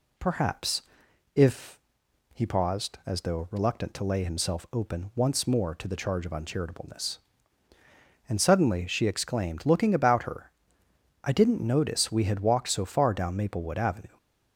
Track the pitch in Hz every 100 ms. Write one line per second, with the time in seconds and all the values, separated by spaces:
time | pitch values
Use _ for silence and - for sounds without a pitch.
0 | _ _ 185 - 151 - - - _ _
1 | _ _ _ - 135 - - - _ _
2 | _ _ _ - 110 98 87 98 - -
3 | - 92 90 82 85 101 107 - 90 -
4 | 98 98 90 82 - 85 - 120 104 85
5 | 95 - 131 139 - 123 87 80 95 90
6 | - 90 85 80 80 98 82 - - -
7 | - - _ _ _ _ _ _ _ -
8 | _ _ - 104 - 190 139 90 90 -
9 | 110 - - 120 90 80 135 165 220 175
10 | 123 120 - - - _ _ _ _ _
11 | _ _ - 135 220 226 113 135 151 -
12 | - 110 98 98 107 123 - - 95 -
13 | 135 95 87 92 104 87 82 80 110 -
14 | - _ _ _ _